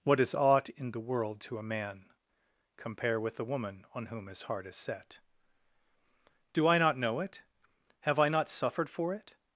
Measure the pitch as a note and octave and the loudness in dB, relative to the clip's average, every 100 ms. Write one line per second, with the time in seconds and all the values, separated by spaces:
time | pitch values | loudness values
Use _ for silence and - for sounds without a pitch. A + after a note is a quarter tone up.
0 | - C#3 B2 C#3+ C#3 C3+ - - B2+ A2+ | 4 4 4 4 6 6 4 -8 -8 -6
1 | A2+ B2+ G#2+ G#2 - A2+ A2 A2 G2+ G2 | -4 -2 -2 -6 -8 -8 -4 -4 -6 -10
2 | F#2+ _ _ _ _ _ _ - A#2 A2 | -18 _ _ _ _ _ _ -14 -12 -4
3 | A#2+ A2+ A2 - A#2 C3+ G#2 G2 - B2+ | -2 0 -2 -4 -4 -4 -4 -10 -14 -12
4 | G#2 A#2 G2 F#2+ - G#2 F#2+ - - G2 | -8 -10 -10 -12 -6 -6 -6 -8 -8 -8
5 | - - _ _ _ _ _ _ _ _ | -12 -20 _ _ _ _ _ _ _ _
6 | _ _ _ _ _ - D#3+ E3+ D#3+ C3 | _ _ _ _ _ 2 4 6 4 2
7 | A#2+ A#2+ F#3+ - _ _ _ _ _ _ | 0 -2 -6 -10 _ _ _ _ _ _
8 | - C#3+ D3+ D#3 - - B2+ - D#3 - | 0 4 4 2 0 -2 -2 -2 -4 -4
9 | E3+ G#3 - _ _ | -6 -6 -12 _ _